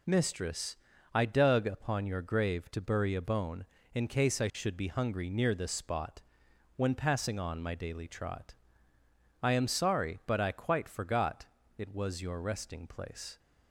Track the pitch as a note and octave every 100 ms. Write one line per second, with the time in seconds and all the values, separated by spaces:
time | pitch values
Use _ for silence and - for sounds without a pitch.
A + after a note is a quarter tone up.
0 | - F#3 D#3 - F2 E2+ - - _ -
1 | _ A2+ A#2 C3 C#3+ A#2+ G#2 F#2+ - G#2
2 | G2 F#2 F2 A2 G#2 F2 - G#2+ F#2 G#2+
3 | G2+ F#2+ F2 A2 F2 F2 F#2 _ _ B2
4 | A#2+ C#3 C#3 - G#2+ - A2 F2+ F#2+ -
5 | B2 F#2 F2+ G2+ B2 F#2 F2 - - E2
6 | D#2 - _ _ _ _ _ - C3 B2+
7 | D3 C#3 - G#2 F2 E2 E2+ E2+ E2+ E2
8 | E2 - F2 F2+ - - _ _ _ _
9 | _ _ _ _ B2 B2+ B2+ - F3+ F3+
10 | D#2+ F#2+ - G#2+ G2+ - - E3 - -
11 | F2 A#2 F#2+ - - _ _ - G2+ G2
12 | G2 F2+ F#2 F2 F#2 G#2+ - E2 E2+ -
13 | - - - - _ _ _